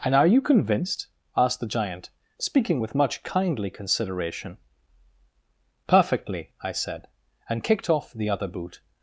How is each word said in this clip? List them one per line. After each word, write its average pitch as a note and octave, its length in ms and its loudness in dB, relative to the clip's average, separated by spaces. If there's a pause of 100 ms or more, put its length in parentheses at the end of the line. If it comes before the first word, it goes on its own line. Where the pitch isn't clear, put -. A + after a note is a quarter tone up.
And C3+ 120 0
are C#3+ 100 6
you A3+ 160 6
convinced?" D3+ 640 0 (320)
asked B2 220 0
the A#2+ 80 -4
giant, G2 420 -6 (300)
speaking G3 420 0
with A2 160 -4
much C#3 300 0
kindly C#3 440 -2
consideration." F#2 880 -4 (1300)
Perfectly, G#2+ 600 2 (100)
I F#2+ 100 -6
said, - 380 -8 (400)
and A#2 160 -4
kicked - 240 0
off D#3 240 -2
the G#2+ 160 -2
other G2+ 180 -2
boot. F2+ 320 -8 (240)